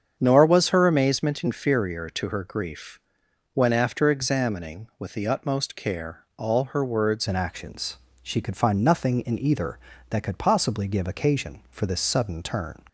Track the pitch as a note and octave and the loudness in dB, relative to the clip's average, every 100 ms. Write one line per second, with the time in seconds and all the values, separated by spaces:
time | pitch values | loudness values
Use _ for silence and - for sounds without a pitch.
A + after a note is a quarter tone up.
0 | _ _ B2+ C3 D#3 F3 F3 F#3 F3+ D3+ | _ _ 6 8 8 6 4 4 4 4
1 | C3+ C3+ D3+ C#3+ - - C#3+ C3 F#2+ E2+ | 2 0 -2 -2 -4 -2 0 0 0 -4
2 | D#2+ - G#2 G2+ F#2 A2 F2 D2+ - - | -8 -6 -6 -6 -6 -6 -6 -8 -16 -20
3 | _ _ _ _ _ - B2 A#2 B2 - | _ _ _ _ _ 0 2 2 0 2
4 | D3+ C#3 C3 C3+ B2 F#2+ E2 E2+ A2 _ | 0 2 0 0 0 -4 -8 -12 -16 _
5 | F#2+ - G#2 C3 C#3+ C#3 - - - F2 | -10 -6 -4 -2 -2 -4 -4 -6 -6 -6
6 | D#2+ E2+ _ - A2+ A#2 C3 C#3+ C3 A2 | -8 -12 _ -10 0 0 0 -4 -2 0
7 | G#2+ A2 - F#2 F2 - - - - - | 0 0 -2 -2 -2 -6 -14 -10 -10 -10
8 | _ _ - A#2 - F#2+ A2+ G2 B2 E3+ | _ _ -6 -4 -4 0 2 4 4 2
9 | C3 B2 B2 A2+ C#3+ D3 C#2+ - - - | 2 -2 -2 -2 0 0 -2 -8 -20 -20
10 | _ A2 - F#2 F#3 G#3+ - G#2+ G2 G2 | _ -4 -4 -2 2 2 0 -2 -2 -2
11 | F#2 - D3 C#3+ - C2 _ - F#2+ F2+ | -2 0 0 0 -4 -14 _ -6 -4 0
12 | - C#3 G#2 E2 - G#2+ D#2+ C#2+ - | 0 0 -2 -6 -6 -6 -6 -12 -20